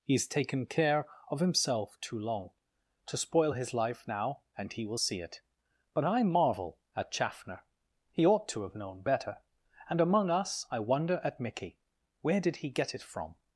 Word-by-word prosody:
He's 130 -3 +3
taken 135 -3 -1
care 150 +3 +3 0.2
of 150 - -3
himself 130 - +3
too 120 - -6
long 105 -4 -4 0.5
to - - -5
spoil 160 -2 +4
his 125 -2 -4
life 115 0 -1
now, - - -2 0.2
and 100 +1 -7
he 115 -2 -5
will 110 +3 -5
see 105 -5 +1
it; 85 - -11 0.5
but 155 - +2
I 240 +7 +4
marvel 160 - +3 0.2
at - - -4
Chaffner. - - -3 0.5
He 165 - +4
ought 215 +2 +6
to 110 - -4
have 95 +1 -8
known 95 -3 -10
better. - - 0 0.5
And 170 0 +1
among 190 +3 +5
us, 190 +3 0
I - - -2
wonder 140 +11 +1
at - - -3
Mickey. - - -7 0.4
Where 200 - +3
did 175 -4 +1
he 150 - -5
get 130 - -1
it - - -8
from?" - - -9
135 Hz, 180 wpm, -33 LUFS, 110-170 Hz, 0.5 s, ought